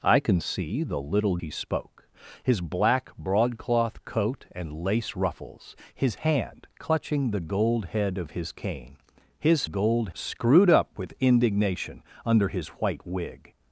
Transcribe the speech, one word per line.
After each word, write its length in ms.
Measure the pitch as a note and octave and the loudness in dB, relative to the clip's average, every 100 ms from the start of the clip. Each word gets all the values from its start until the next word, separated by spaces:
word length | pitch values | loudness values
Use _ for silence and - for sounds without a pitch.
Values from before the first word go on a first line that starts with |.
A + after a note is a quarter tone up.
I 160 | F2+ A#2+ | 4 2
can 220 | - F2+ | 4 0
see 420 | - - D#2+ A#2+ | 0 -6 -4 -4
the 180 | D3 D2 | -4 -4
little 360 | C#2 G2+ G#2 F2 | -2 0 0 -2
he 140 | E2 | -4
spoke, 580 | - - D2+ - - _ _ - - | -10 -4 -4 -6 -20 _ _ -20 -4
his 180 | - G#2+ | 0 0
black 500 | E2 F2+ G#2+ B2+ - - | 0 0 2 0 -4 -10
broadcloth 880 | D#2 G2+ B2 A#2 - A#2 A#2 - | -2 2 2 -2 -2 0 0 -6
coat 420 | - A#2 G#2 C3+ - | -6 -2 -2 -4 -12
and 220 | F2+ E2 | -10 -8
lace 420 | D2+ F2+ A2 - | -4 -2 -2 -2
ruffles, 640 | F#2 F#2 - A#1+ - - - - | -2 -4 -4 -14 -14 -20 -20 -20
his 220 | - C3 - | -2 -2 0
hand 500 | D#3 C#3+ E2 - - _ | 0 0 -2 -10 -20 _
clutching 500 | - D#3+ - D3 C3+ | -2 -2 0 -2 0
the 100 | G2 | -2
gold 460 | D#2+ G2 A2+ A#2 F#2 | -2 0 2 0 -2
head 320 | G#2+ G2+ F#2 | -2 -2 -2
of 140 | E2+ | -6
his 180 | F2+ E2 | -6 -8
cane, 460 | - G2+ D2+ B1+ C2+ _ _ _ _ | -6 -8 -8 -12 -20 _ _ _ _
his 260 | D3+ D#3+ | 2 2
gold 460 | E2 F#2+ A2 A#2 G2+ | 0 0 2 2 -2
screwed 560 | - - - A#2 D3+ G3 | -8 -12 -2 6 6 8
up 280 | C#3 E2+ - | 4 2 -8
with 160 | F2+ - | -10 0
indignation 840 | C3 A#2+ A#2+ G2+ G#2 F2+ - B1+ _ - A#2 | 4 4 4 2 0 -2 -8 -12 _ -10 2
under 220 | A2+ G2 | 4 4
his 220 | F#2+ D#2 | 0 -6
white 360 | - G#2 E2+ - | -2 -2 -2 -6
wig. 480 | F#2 D#2+ C2+ - _ _ | -4 -6 -10 -20 _ _